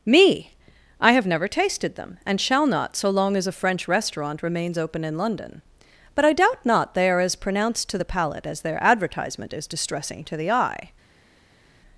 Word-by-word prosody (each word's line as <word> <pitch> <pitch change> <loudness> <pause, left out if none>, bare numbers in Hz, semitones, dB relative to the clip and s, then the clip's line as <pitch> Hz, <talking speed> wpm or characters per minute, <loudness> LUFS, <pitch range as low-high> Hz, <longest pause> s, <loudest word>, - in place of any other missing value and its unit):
Me! 340 - +7 0.5
I 225 - +8
have 250 -5 +4
never 175 +2 0
tasted 360 - -1
them, - - -14
and 200 -1 -1
shall 270 +3 +3
not 260 - -1
so 200 - +1
long 195 0 +1
as 190 -1 0
a 190 - -2
French 185 0 -2
restaurant 155 -6 -2
remains 170 0 -4
open 160 0 -4
in 155 0 -5
London. 220 +4 -5 0.5
But 290 - +4
I 305 - +6
doubt 400 +9 +3
not 225 -3 +2
they 185 0 +3
are 180 -1 +3
as 180 -1 +1
pronounced 210 +3 -2
to 200 - -4
the 175 - -4
palate 170 -4 -4
as 150 - -7
their 160 0 -5
advertisement 210 -6 +1
is 155 -1 -8
distressing 150 -2 -5
to 160 - -9
the 160 +7 -3
eye. 245 +1 -1
190 Hz, 190 wpm, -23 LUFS, 170-225 Hz, 0.5 s, I